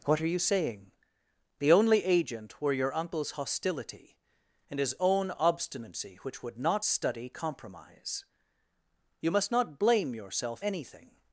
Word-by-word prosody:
"What 155 +2 +3
are 160 - +1
you 175 +2 0
saying? 155 - 0 0.7
The 145 +2 +5
only 215 +4 +7
agent 160 -12 0
were 145 -1 +2
your 130 0 0
uncle's 160 -2 -3
hostility 155 +4 -4 0.5
and 140 - -6
his 130 -2 +1
own 190 +1 +3
obstinacy 135 - -2
which 135 0 -8
would 120 -2 -9
not 170 +11 +1
study 120 - 0
compromise. 125 - -8 1.0
You 165 - +1
must 205 +2 +2
not 235 - +1
blame 210 - +3
yourself 115 - -5
anything." 195 - -6
155 Hz, 140 wpm, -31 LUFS, 125-185 Hz, 1.0 s, only